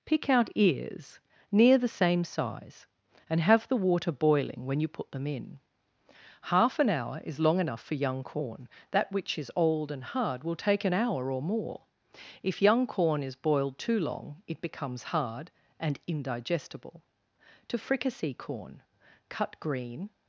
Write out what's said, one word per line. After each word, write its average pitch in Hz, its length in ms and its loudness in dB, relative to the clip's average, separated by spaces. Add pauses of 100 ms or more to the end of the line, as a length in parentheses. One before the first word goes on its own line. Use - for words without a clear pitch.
Pick 311 240 2
out 247 260 4
ears 156 640 0 (320)
near 240 260 8
the 247 100 0
same 175 360 2
size, - 640 -6 (420)
and 160 120 2
have 220 260 4
the 269 80 0
water 185 360 2
boiling 131 540 2
when 139 140 0
you 156 80 0
put - 240 -8
them 135 160 -6
in; 139 320 -8 (840)
half 202 360 2
an 269 100 4
hour 131 340 -2
is 147 160 -6
long 160 200 6
enough 139 240 -2
for - 140 -4
young 131 280 -2
corn; 127 460 -6 (220)
that 196 200 0
which - 260 -4
is 143 160 -8
old 156 380 2
and 131 120 -8
hard 139 380 -4
will 165 140 -4
take 202 300 0
an 180 80 2
hour 180 360 0
or 131 120 -4
more; 165 400 -4 (600)
if - 200 -2
young 233 240 4
corn 160 360 0
is 135 140 -6
boiled 139 420 0
too 226 220 0
long, 143 480 -6
it - 140 -6
becomes 127 500 -8
hard 131 380 -2 (280)
and 151 300 -2
indigestible. 143 960 -6 (680)
To - 80 -4
Fricassee 247 560 -4
Corn. 120 500 -10 (460)
Cut - 320 -4
green 131 480 -6 (200)